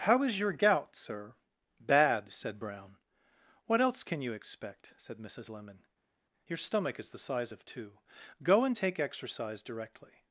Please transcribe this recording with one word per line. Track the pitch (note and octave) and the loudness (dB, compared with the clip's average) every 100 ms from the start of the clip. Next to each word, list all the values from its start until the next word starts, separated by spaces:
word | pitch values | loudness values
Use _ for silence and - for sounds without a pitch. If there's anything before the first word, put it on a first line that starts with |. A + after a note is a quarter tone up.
How | F#3+ B3+ | 6 4
is | C#4 G3 | 4 0
your | G#3 | 0
gout, | E3+ G#3 E3 - | 4 6 6 2
sir?' | - - G#2 G#2 - _ _ _ _ | -14 -8 -8 -10 -18 _ _ _ _
'Bad,' | A2+ C#3+ D3 A2+ G2+ | 4 6 6 4 -2
said | - A#2 G#2 | -6 -6 -6
Brown. | G#2+ G2+ G2 G2 _ _ _ _ _ _ - | -8 -8 -14 -20 _ _ _ _ _ _ 0
'What | A3+ | 4
else | B3+ B3 | 4 0
can | - D#3+ | -4 -2
you | B2+ | -2
expect?' | G#2+ - - G#2+ - - - | -4 -8 -10 -10 -12 -20 -18
said | - G#2+ | -14 -10
Missus | A2 - A2+ | -10 -10 -10
Lemon. | G#2+ G#2 G2 _ _ _ _ _ _ _ | -12 -14 -18 _ _ _ _ _ _ _
'Your | E3+ | -6
stomach | - G#3+ D#3+ - | 0 0 0 -4
is | A2 | -10
the | - | -10
size | - B2+ A#2+ | -2 -2 -2
of | G#2 | -8
two. | - - G#2 G#2 _ - - - | -12 -12 -12 -16 _ -20 -20 -4
Go | C#3 G#3 | 4 6
and | C4 | 6
take | A#3 F#3+ F3+ | 2 0 0
exercise | C#3 - F#3 - A2 A2 | -4 -4 -10 -6 -6 -6
directly. | - A2+ A2 - - _ _ | -8 -8 -8 -12 -20 _ _